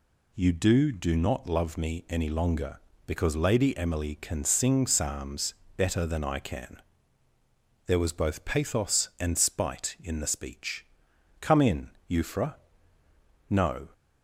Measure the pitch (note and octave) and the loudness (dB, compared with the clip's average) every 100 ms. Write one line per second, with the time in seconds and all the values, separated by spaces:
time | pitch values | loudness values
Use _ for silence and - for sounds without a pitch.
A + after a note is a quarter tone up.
0 | _ _ _ - F2+ E2+ G#2+ B2 D3 G2 | _ _ _ 0 2 4 6 6 4 0
1 | F2 E2 F2+ F2 - E2 E2+ F2 D#2+ E2 | 0 2 2 0 0 0 0 -4 -4 -4
2 | - E2+ D#2 D#2+ E2+ D#2+ C#2 - _ _ | -4 -4 -2 0 0 0 -4 -10 _ _
3 | - E2 E2+ D2+ F2 A#2 C3+ - E2+ D#2 | -10 -2 -2 2 2 4 2 0 -2 -2
4 | D2+ D2+ - D#2 C#2+ - B2 C3+ B2+ - | -4 -8 -6 -4 -2 0 2 2 2 0
5 | D2 C#2+ C#2 C#2+ - - - - F#2 F#2+ | 0 -4 -8 -6 -8 -8 -20 -2 0 0
6 | E2+ D#2+ C#2+ C#2 - B1+ B1 - _ _ | -2 -2 -4 -6 -8 -10 -12 -18 _ _
7 | _ _ _ _ _ _ _ _ - F2+ | _ _ _ _ _ _ _ _ 0 2
8 | E2+ - D#2+ - - D3 D3 A#2+ E2 - | 2 0 -2 -2 -2 -2 -2 -4 0 -2
9 | - _ F2 E2+ - - E2 C2 - - | -2 _ -2 0 0 0 -4 -4 -10 -10
10 | F2 D#2+ D2 - C2 - - - _ _ | -8 -6 -4 -6 -8 -10 -12 -12 _ _
11 | _ _ _ _ - D3+ C3 D2 C2 _ | _ _ _ _ 2 6 6 2 -6 _
12 | _ E2+ E2 - C#3 - _ _ _ _ | _ -2 0 -4 -6 -6 _ _ _ _
13 | _ _ _ _ _ G2 E2+ B1+ - _ | _ _ _ _ _ 2 2 -2 -12 _
14 | _ _ | _ _